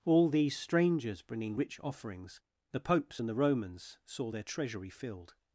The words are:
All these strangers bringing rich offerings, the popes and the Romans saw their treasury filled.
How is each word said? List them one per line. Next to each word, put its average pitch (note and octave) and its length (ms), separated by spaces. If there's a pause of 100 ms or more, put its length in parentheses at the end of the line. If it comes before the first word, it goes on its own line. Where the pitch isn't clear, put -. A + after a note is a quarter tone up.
All E3 260
these D3 280
strangers E3 640
bringing A2 360
rich C#3 280
offerings, G2 560 (320)
the C3 80
popes - 400
and A#2 100
the A2+ 60
Romans A2+ 720
saw A#2 260
their G#2+ 140
treasury A2 460
filled. F#2+ 460 (200)